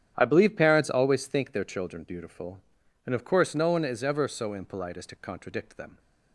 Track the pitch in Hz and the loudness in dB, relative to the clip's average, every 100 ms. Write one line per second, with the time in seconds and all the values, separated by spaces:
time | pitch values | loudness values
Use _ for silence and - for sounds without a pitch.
0 | _ - 123 151 208 214 160 156 147 127 | _ 0 4 6 4 4 4 4 4 0
1 | 135 135 - 143 123 104 92 101 90 85 | 2 2 0 -4 -2 -4 -4 -6 -6 -8
2 | 80 87 82 - 87 98 _ _ _ _ | -10 -12 -12 -12 -12 -12 _ _ _ _
3 | - 123 - 185 160 147 165 170 147 113 | -6 -6 0 2 2 2 2 2 -2 -2
4 | 135 147 135 - 110 101 92 98 90 87 | -2 0 -2 -4 -6 -6 -10 -8 -8 -10
5 | - - - 90 - 110 - - - - | -14 -14 -12 -12 -8 -10 -10 -16 -18 -18
6 | _ _ _ | _ _ _